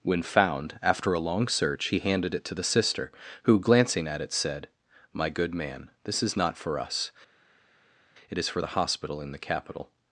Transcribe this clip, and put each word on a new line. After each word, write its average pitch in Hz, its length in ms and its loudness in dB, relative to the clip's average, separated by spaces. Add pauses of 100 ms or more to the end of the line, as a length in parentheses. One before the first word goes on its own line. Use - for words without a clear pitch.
When 87 200 2
found, 78 580 2
after 92 320 2
a 85 60 2
long 87 280 0
search, 73 420 -2
he 95 100 0
handed 92 360 0
it 90 120 -4
to - 80 -6
the 87 100 -4
Sister, - 480 0 (300)
who, 110 180 6
glancing 113 480 4
at 73 140 -4
it, 73 100 -6
said: 73 360 -4 (440)
"'My 78 160 -2
good 82 260 0
man, 71 360 -6 (140)
this - 180 -2
is 110 140 -2
not 87 200 0
for 76 240 -4
us. - 320 -6 (1160)
It 87 80 -6
is 85 120 -2
for 87 120 -2
the - 160 -4
hospital 78 460 -2
in 71 120 -8
the 71 60 -10
Capital. - 520 -6 (220)